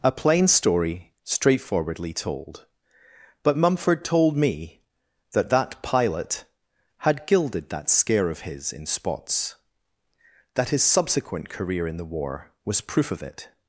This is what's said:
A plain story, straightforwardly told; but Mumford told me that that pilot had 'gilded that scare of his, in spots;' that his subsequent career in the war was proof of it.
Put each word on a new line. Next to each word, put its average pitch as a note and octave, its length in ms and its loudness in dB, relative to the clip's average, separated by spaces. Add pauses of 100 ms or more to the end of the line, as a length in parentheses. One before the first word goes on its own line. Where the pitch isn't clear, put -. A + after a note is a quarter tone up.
A C3 80 6
plain E3+ 360 4
story, F2 640 2 (100)
straightforwardly F2 880 0
told; C#2+ 540 -8 (800)
but D3 120 4
Mumford F3 480 2
told D#3+ 320 2
me F2+ 460 -2 (520)
that G#2 180 2
that - 320 0
pilot G2+ 640 0 (520)
had D3 300 0
'gilded C3 420 0
that D2+ 180 -6
scare G2+ 440 2
of D#2 80 -8
his, C#2+ 340 -8
in D2+ 140 -10
spots;' - 720 -6 (1000)
that B2 140 0
his C#3+ 140 0
subsequent - 680 0
career F2+ 360 -4
in E2 120 -6
the E2+ 80 -8
war C#2+ 440 -8 (140)
was G#2 160 -2
proof - 320 -2
of F2 100 -6
it. - 280 -14 (180)